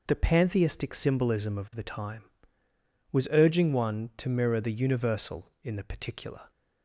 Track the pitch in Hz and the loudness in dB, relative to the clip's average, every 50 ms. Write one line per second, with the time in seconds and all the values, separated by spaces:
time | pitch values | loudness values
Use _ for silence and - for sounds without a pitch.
0 | _ - 147 - - - 165 170 180 185 - 196 175 151 - - - - - - | _ -2 0 0 2 4 4 4 4 4 4 2 2 2 2 -2 -4 -2 -2 0
1 | - 143 135 127 123 120 113 104 104 107 101 101 98 - - 113 107 - - - | 2 2 2 2 2 0 0 0 -2 -4 -4 -6 -8 -8 -10 -10 -10 -8 -8 -8
2 | 104 104 110 110 - _ _ _ - _ _ _ _ _ _ _ _ _ _ _ | -8 -8 -10 -12 -18 _ _ _ -20 _ _ _ _ _ _ _ _ _ _ _
3 | _ _ - 135 127 - 151 160 156 165 160 175 175 156 139 123 117 110 104 107 | _ _ -2 -2 0 2 4 6 6 6 6 4 2 2 2 0 0 0 -2 -4
4 | 113 117 _ - - 131 123 123 123 120 117 113 107 120 110 110 131 135 131 120 | -6 -8 _ -8 -4 -2 -2 0 0 0 0 0 -2 -4 -2 -2 0 0 0 0
5 | 120 117 110 104 - - 80 80 - _ _ _ _ 123 107 101 98 _ - - | 0 -2 -2 -2 -4 -6 -8 -12 -12 _ _ _ _ -10 -8 -8 -8 _ -10 -8
6 | - - - - - - - - - _ _ _ _ _ _ _ | -8 -10 -10 -10 -14 -14 -14 -14 -20 _ _ _ _ _ _ _